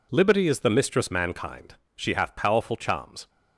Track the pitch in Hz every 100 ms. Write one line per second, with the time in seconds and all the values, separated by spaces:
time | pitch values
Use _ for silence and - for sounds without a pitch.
0 | _ 131 196 202 175 127 120 110 - 131
1 | - 92 87 - - 62 - - _ -
2 | - 90 92 - 104 113 - 113 - 82
3 | - - - _ _